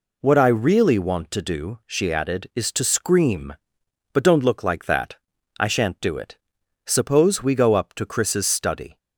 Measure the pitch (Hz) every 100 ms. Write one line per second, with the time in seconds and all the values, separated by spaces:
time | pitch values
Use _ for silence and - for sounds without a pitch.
0 | _ _ 131 143 127 113 127 214 214 107
1 | 87 90 80 104 85 78 82 120 _ -
2 | 92 78 78 92 - - 107 - 131 -
3 | - 180 151 87 69 69 _ _ _ _
4 | _ 143 185 160 127 - 98 85 - 71
5 | 62 - _ _ _ - 107 - 104 87
6 | 98 69 52 - _ _ _ _ - -
7 | 117 143 180 196 131 127 120 101 - -
8 | 104 - 107 104 92 - 98 73 64 _
9 | _